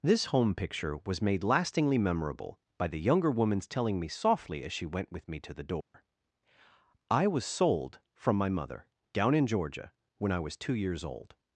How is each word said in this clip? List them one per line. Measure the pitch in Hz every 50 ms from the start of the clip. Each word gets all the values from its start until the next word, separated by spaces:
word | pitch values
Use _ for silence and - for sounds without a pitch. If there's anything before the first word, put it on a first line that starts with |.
| -
This | 151 220 226 -
home | - - 131 120 107 95
picture | - 95 80 - - - 78 73 73 _
was | 98 92 82
made | 107 101 101 90 92
lastingly | 104 127 160 180 - - 170 151 143 135 123
memorable | 101 95 87 82 78 76 67 - - - - _ _ _ _ _
by | 90
the | 85 73 80
younger | 80 110 151 190 180 160
woman's | 127 113 113 107 104 98 -
telling | _ - 135 120 110 101 90
me | 85
softly | 80 - - - 220 226 - - - 80 71 64
as | 78 -
she | - 90
went | 78 78 95 95 _
with | 85 82 _ -
me | 80 73
to | - - 71
the | 69 73 78
door, | 87 78 - _ _ - _ _ _ _ _ _ _ _ _ _ _ _ - - _ _ _ _ _ _ _ _
"I | 113 131 180
was | 208 180 131 -
sold | - - - 185 165 104 78 65 67 - - _ _ _
from | _ - 123 107
my | 101 98 95
mother, | 95 87 71 65 64 - - _ _ _ _ _ -
down | 101 101 120 147
in | 156 143
Georgia, | 113 113 98 82 73 - - - - _ _ _ _ _
when | _ 101 101
I | 92 87
was | 80 76 -
two | _ - - 131
years | 110 98 92 87 80 85
old. | 76 64 55 - _ - _ _ _ _